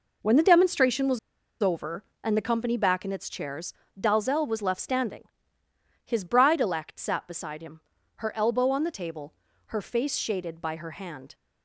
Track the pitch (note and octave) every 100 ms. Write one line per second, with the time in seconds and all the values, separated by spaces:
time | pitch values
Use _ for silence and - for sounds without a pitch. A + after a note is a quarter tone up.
0 | _ _ G#3 B3+ E4+ F4 F#4 - C4 -
1 | C4+ A#3+ _ _ _ _ G3 E3 D#3 F3
2 | _ _ A3+ G#3+ G#3 A#3 A#3 A#3 F#3+ F3+
3 | G3 G3 - - D3 C#3+ - _ _ -
4 | G#3 G#3+ G#3 D4 C#4 A3 G3 F#3 - C4
5 | A#3+ A2+ - _ _ _ _ _ _ _
6 | _ A3+ F3+ B3 C#4 D#4+ G#3+ E3 D3+ -
7 | - F3 - F3 D#3+ D#3 D#3+ D#3+ _ _
8 | _ - A3 - A3 A#3 B3+ C4+ D#4+ -
9 | E3+ D#3 D3 _ _ _ _ G#3+ - A#3+
10 | C#4 - - F#3+ E3+ E3 D#3+ D#3+ E3 D3
11 | F#3 D3 C#3 - _ _